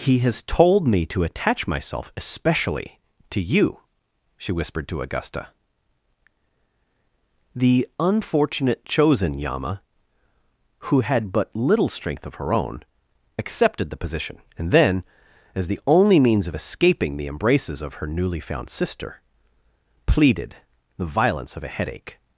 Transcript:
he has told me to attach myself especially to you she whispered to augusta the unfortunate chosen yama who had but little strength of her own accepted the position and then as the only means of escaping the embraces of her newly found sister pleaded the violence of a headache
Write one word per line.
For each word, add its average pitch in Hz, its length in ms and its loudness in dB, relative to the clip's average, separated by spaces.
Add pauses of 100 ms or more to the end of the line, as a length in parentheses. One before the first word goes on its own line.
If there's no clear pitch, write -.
he 131 240 4
has 120 160 0
told 180 460 4
me 95 180 4
to 87 180 -2
attach - 440 -2
myself - 500 -6
especially - 840 -2 (300)
to - 100 -4
you 127 420 0 (540)
she - 160 -10
whispered 80 360 -4
to 73 160 -6
augusta - 460 -8 (2000)
the 127 320 4 (120)
unfortunate 151 840 0
chosen 98 540 2
yama 69 460 -6 (1040)
who 139 120 4
had 113 300 -2
but 104 240 -2
little 156 320 2
strength - 380 -6
of - 160 -12
her 71 100 -2
own 62 300 -2 (560)
accepted - 540 0
the 73 120 -8
position 76 360 -8 (180)
and 87 140 -2
then 104 320 4 (500)
as 92 140 -4
the 92 180 -2
only 185 340 6
means 110 280 4
of 80 100 -6
escaping 80 640 0
the 73 100 -6
embraces 78 560 0
of 71 120 -10
her 80 120 -8
newly 85 320 -2
found 67 320 -8
sister - 500 -6 (840)
pleaded 92 480 2 (420)
the 90 100 -4
violence 80 500 -2
of 73 80 -10
a 69 100 -10
headache - 460 -8 (160)